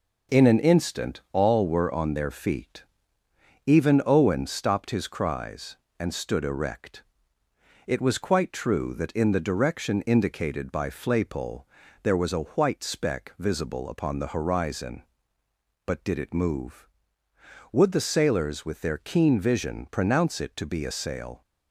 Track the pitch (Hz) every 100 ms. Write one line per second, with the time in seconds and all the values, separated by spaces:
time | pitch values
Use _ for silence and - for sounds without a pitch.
0 | _ _ _ 131 131 113 156 175 - -
1 | 62 - _ 95 101 117 92 82 85 73
2 | 78 73 71 - 104 65 - - _ _
3 | _ _ _ _ _ _ - 156 143 139
4 | - 147 123 73 67 - 113 101 - 101
5 | - - 92 65 55 53 - - _ _
6 | 85 - - 95 71 69 71 55 - -
7 | _ _ _ _ _ _ _ _ - 127
8 | 131 - - 185 180 - 127 87 62 64
9 | 82 110 110 95 82 92 143 - - 101
10 | 117 117 98 - 80 69 67 80 71 -
11 | - 120 98 73 62 60 _ _ - _
12 | 107 92 87 85 76 - 147 - - -
13 | 90 67 - - 95 80 73 64 65 -
14 | 78 71 69 85 78 90 80 67 64 58
15 | _ _ _ _ _ _ _ _ - 85
16 | - 73 71 85 87 71 62 - _ _
17 | _ _ _ _ - - - 117 196 180
18 | - - 151 101 76 71 80 73 85 78
19 | - 175 160 117 101 120 69 57 64 -
20 | 95 135 175 - 71 - 76 85 69 -
21 | - 64 60 62 _ _ _